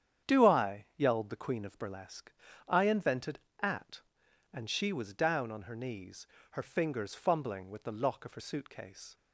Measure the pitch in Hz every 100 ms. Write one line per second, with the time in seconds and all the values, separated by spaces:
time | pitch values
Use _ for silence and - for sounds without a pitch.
0 | _ _ - 269 226 147 101 101 - -
1 | 135 113 104 113 - 120 101 - 107 95
2 | 95 - - _ - - - 175 202 214
3 | 160 127 156 143 _ - 202 131 - -
4 | _ _ _ _ _ 135 110 - 202 165
5 | 101 98 160 160 117 107 98 113 127 104
6 | 92 98 - - - - - - 160 120
7 | 101 - - 160 127 98 95 104 - 107
8 | 131 - - - - 151 - - 98 95
9 | - - _